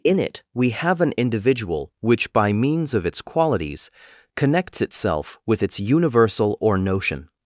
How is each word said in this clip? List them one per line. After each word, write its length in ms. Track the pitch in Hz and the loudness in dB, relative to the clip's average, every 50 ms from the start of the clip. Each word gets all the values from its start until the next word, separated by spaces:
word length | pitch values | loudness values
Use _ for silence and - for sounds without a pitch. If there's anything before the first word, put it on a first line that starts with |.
| _ | _
In 160 | - 190 190 | 2 2 2
it 220 | 107 - - - _ _ _ | 0 -4 -6 -12 _ _ _
we 160 | 120 127 123 | 0 0 0
have 280 | 110 - 165 170 185 165 | 0 -2 -2 -2 0 2
an 140 | 175 147 - | 0 0 0
individual 760 | - 123 123 110 107 98 127 135 117 110 87 82 76 69 - _ _ | 0 -2 0 -2 0 2 0 0 0 -2 -4 -4 -6 -6 -8 _ _
which 320 | - 113 117 117 - - - | 2 2 2 2 2 0 2
by 200 | 113 104 104 104 | 2 2 2 2
means 420 | 104 123 143 156 165 160 143 127 | 0 0 0 0 -2 -2 0 -2
of 100 | 104 85 | 0 -2
its 160 | 87 - - | -2 -4 -6
qualities 720 | - - - 160 165 160 127 90 80 73 71 67 - - _ _ - - - - _ _ _ | -10 -4 -2 0 0 2 0 -2 -2 -6 -6 -8 -8 -8 _ _ -20 -20 -20 -20 _ _ _
connects 460 | - 147 139 151 180 185 - - - | -2 0 2 2 0 -2 -2 -2 -2
itself 580 | - - - - - 101 80 76 73 - - _ _ | -2 0 0 0 0 0 -2 -2 -6 -10 -16 _ _
with 160 | - 113 - | -2 0 0
its 180 | 104 95 - - | 0 -2 -2 -4
universal 800 | 101 104 135 165 170 151 117 117 113 107 - - 110 104 104 - | 0 0 0 2 2 2 4 4 4 4 2 0 0 0 0 0
or 180 | - 110 101 92 | 0 2 2 2
notion. 520 | 95 95 95 98 - - 80 71 71 _ _ _ _ | 0 0 -2 -2 -2 -4 -6 -6 -12 _ _ _ _